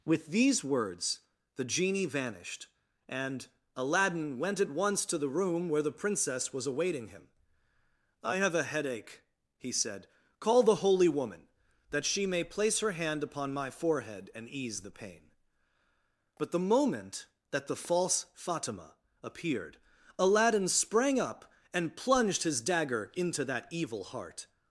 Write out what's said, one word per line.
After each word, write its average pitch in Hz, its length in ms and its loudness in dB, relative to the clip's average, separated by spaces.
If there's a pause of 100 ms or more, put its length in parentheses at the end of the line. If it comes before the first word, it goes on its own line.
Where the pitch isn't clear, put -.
With 156 220 2
these 233 360 4
words 113 580 -2 (340)
the 131 100 -2
Genie 185 420 0
vanished, 123 600 -6 (400)
and. 131 400 -6 (260)
Aladdin 156 640 0
went 175 220 -2
at 190 100 2
once 190 360 0
to - 120 -2
the 143 120 0
room 175 400 0
where 151 120 2
the 147 120 -2
Princess 147 580 -2
was 131 160 -4
awaiting 143 400 -2
him. 85 220 -20 (920)
"I 185 140 -2
have 190 180 2
a 151 140 0
headache," 135 560 -6 (340)
he 123 140 -8
said. 101 360 -4 (340)
"Call 233 200 6
the 202 220 6
holy 185 240 6
woman, 123 400 0 (420)
that 147 140 -2
she 202 220 0
may 180 180 0
place 208 380 0
her 214 100 0
hand 156 320 -2
upon 143 300 -6
my 139 180 -4
forehead 110 640 -2
and 113 140 -12
ease 117 320 -6
the 95 100 -14
pain." 85 400 -16 (1040)
But 147 140 -4
the 175 80 0
moment 185 680 0 (240)
that 139 160 -4
the 135 100 -4
false - 480 0 (100)
Fatima 113 600 -6 (280)
appeared 113 540 -6 (420)
Aladdin 208 480 4
sprang 254 500 2
up 135 320 -4 (240)
and 175 220 -2
plunged 247 480 2
his 147 160 0
dagger 127 560 0
into 170 300 -2
that 120 260 -4
evil 120 320 -4
heart. 90 440 -12 (240)